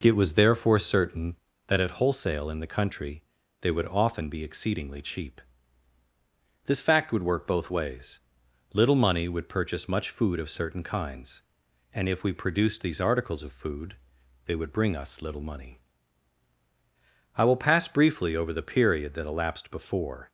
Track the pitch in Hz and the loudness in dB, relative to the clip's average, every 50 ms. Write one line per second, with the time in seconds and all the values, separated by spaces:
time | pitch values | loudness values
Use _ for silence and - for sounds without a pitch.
0 | - 117 110 104 98 82 80 104 104 110 120 117 - 113 110 104 - - - 98 | 6 6 6 6 2 4 6 6 6 6 6 4 4 4 4 4 4 2 2 2
1 | 90 85 - 82 80 85 85 _ _ _ _ _ _ - 98 92 92 90 - - | 2 0 -2 -6 -6 -6 -8 _ _ _ _ _ _ 0 2 2 2 0 0 0
2 | 123 135 131 - - 98 78 73 73 78 78 78 80 - - - 104 98 - - | 0 0 0 0 -2 -2 -2 -2 -4 -6 -6 -6 -8 -4 -2 -2 -2 -2 -2 -6
3 | 73 71 73 78 _ _ _ _ _ _ _ _ - 90 80 82 82 - 90 101 | -8 -8 -10 -12 _ _ _ _ _ _ _ _ -2 0 0 0 -2 -2 0 0
4 | 110 117 - - 82 73 73 78 78 78 - - - 113 104 85 73 69 69 73 | 0 2 0 -4 -6 -6 -6 -8 -8 -8 -10 -6 -4 -4 -4 -4 -6 -8 -10 -10
5 | 73 - - 98 80 67 _ - - _ _ _ _ _ _ _ _ _ _ _ | -10 -8 -8 -8 -10 -10 _ -20 -20 _ _ _ _ _ _ _ _ _ _ _
6 | _ _ _ _ _ _ _ _ _ _ _ _ _ - 139 - - - 156 156 | _ _ _ _ _ _ _ _ _ _ _ _ _ 0 0 2 4 4 4 4
7 | 147 - 117 104 90 85 87 82 - - 92 87 78 - 90 87 78 69 65 67 | 4 2 -2 0 2 2 0 0 0 0 0 0 0 0 -2 -2 -2 -2 -6 -10
8 | - - - - _ _ _ _ _ _ _ _ _ _ - 101 113 131 143 135 | -14 -16 -18 -18 _ _ _ _ _ _ _ _ _ _ 2 4 4 6 6 6
9 | 117 98 87 85 85 90 85 85 80 - - 95 87 - - 82 - - 92 101 | 6 4 4 2 0 -2 -4 -4 -6 -4 -4 -4 -4 -2 -4 -8 -4 -2 -2 -2
10 | - - - - 120 98 87 80 80 76 - - 85 80 76 90 82 - - 101 | -2 -4 -2 0 0 0 0 -2 -4 -8 -4 -6 -6 -4 -4 -8 -6 -4 -4 -4
11 | 82 71 67 65 65 - - - _ _ _ _ _ _ _ _ _ _ - 110 | -4 -4 -8 -12 -14 -16 -16 -18 _ _ _ _ _ _ _ _ _ _ -6 -2
12 | 92 92 92 - - 101 87 - - 98 82 98 107 110 - - - 90 76 - | -2 -2 -2 -2 -2 -4 -4 -2 -6 -2 2 2 2 2 0 -2 -6 -6 -4 0
13 | 90 104 123 127 - - 85 73 76 71 - - - 78 73 73 82 95 - - | 0 2 2 0 0 -4 -8 -8 -8 -14 -16 -10 -8 -8 -8 -8 -10 -12 -14 -20
14 | _ _ _ _ _ _ _ _ _ - 85 80 80 73 - 107 110 107 87 73 | _ _ _ _ _ _ _ _ _ -6 -4 -4 -4 -4 -2 0 0 0 0 -2
15 | 69 - - - 78 78 73 73 73 78 73 71 64 60 60 _ _ _ _ _ | -6 -10 -12 -10 -8 -8 -8 -8 -8 -8 -10 -10 -12 -16 -20 _ _ _ _ _
16 | _ _ _ _ _ _ _ _ _ _ _ _ _ _ _ _ _ _ _ _ | _ _ _ _ _ _ _ _ _ _ _ _ _ _ _ _ _ _ _ _
17 | _ _ _ _ _ _ _ - 117 123 127 123 - 151 160 170 165 - - 147 | _ _ _ _ _ _ _ 4 4 4 4 4 4 4 4 4 2 0 4 4
18 | 151 156 - - 92 85 80 82 82 80 80 78 76 - - 127 120 104 87 78 | 4 4 4 0 -2 -2 0 0 -2 -2 -4 -6 -6 -2 2 4 4 4 4 2
19 | 73 73 71 82 78 76 76 82 82 80 78 - - - - 80 - - - 92 | -2 -6 -6 -6 -6 -4 -4 -2 -2 -4 -4 -8 -14 -12 -12 -12 -6 -4 -4 -4
20 | 82 69 65 - - _ | -4 -4 -8 -12 -14 _